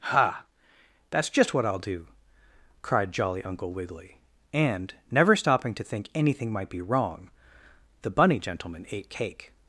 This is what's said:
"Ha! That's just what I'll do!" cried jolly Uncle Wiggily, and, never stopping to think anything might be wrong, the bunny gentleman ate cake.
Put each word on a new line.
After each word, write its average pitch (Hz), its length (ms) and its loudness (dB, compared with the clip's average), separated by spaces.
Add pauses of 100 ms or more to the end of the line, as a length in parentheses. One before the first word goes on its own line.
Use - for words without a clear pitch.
"Ha! - 440 2 (640)
That's 156 200 0
just - 240 4
what 127 120 0
I'll 98 140 -2
do!" 90 280 -8 (760)
cried 101 300 0
jolly 95 320 -2
Uncle 92 300 -8
Wiggily, 90 440 -12 (360)
and, 117 400 -2 (160)
never 170 260 6
stopping 131 420 2
to - 80 -8
think 104 300 -6
anything 139 380 0
might 95 180 -6
be 90 120 -8
wrong, 92 480 -4 (720)
the 107 80 -4
bunny 147 300 4
gentleman 85 500 -8
ate 101 200 -8
cake. - 420 -8 (160)